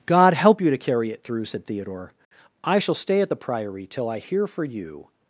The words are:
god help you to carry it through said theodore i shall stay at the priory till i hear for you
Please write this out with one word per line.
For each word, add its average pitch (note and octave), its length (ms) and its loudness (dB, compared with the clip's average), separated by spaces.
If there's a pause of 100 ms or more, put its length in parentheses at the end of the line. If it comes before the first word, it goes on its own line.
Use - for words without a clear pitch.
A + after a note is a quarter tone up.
god F3+ 280 6
help G3+ 280 4
you E3+ 100 2
to C3 80 0
carry A#2 340 -2
it - 120 -14
through A2+ 200 -4
said G#2 220 -10
theodore F#2+ 480 -10 (500)
i F#3+ 160 2
shall F#3 160 0
stay G3 260 0
at F#3+ 100 -2
the D3+ 80 -2
priory G#2 500 -8
till A#2 220 -6
i A2+ 100 -6
hear G3 280 -4
for F3+ 180 -8
you F2 440 -12 (220)